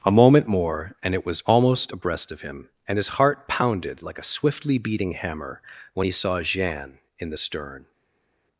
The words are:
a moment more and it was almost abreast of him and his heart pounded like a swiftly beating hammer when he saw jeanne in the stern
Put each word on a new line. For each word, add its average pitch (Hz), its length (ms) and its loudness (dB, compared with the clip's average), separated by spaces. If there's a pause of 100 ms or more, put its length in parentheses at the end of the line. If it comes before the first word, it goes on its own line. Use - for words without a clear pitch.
a 98 60 2
moment 123 380 8
more 85 560 -2
and 92 100 -2
it 95 140 -4
was 85 180 -4
almost 123 480 4
abreast 87 400 -4
of 78 100 -12
him 71 280 -14 (180)
and 101 100 -4
his - 220 -4
heart 139 300 2
pounded 95 520 -2
like 85 160 -12
a - 60 -12
swiftly 143 560 -2
beating 107 320 -2
hammer 76 500 -8 (320)
when 95 140 -2
he 92 60 0
saw 92 320 -2
jeanne 76 560 -4 (180)
in 82 140 -10
the 78 80 -8
stern 69 480 -10 (760)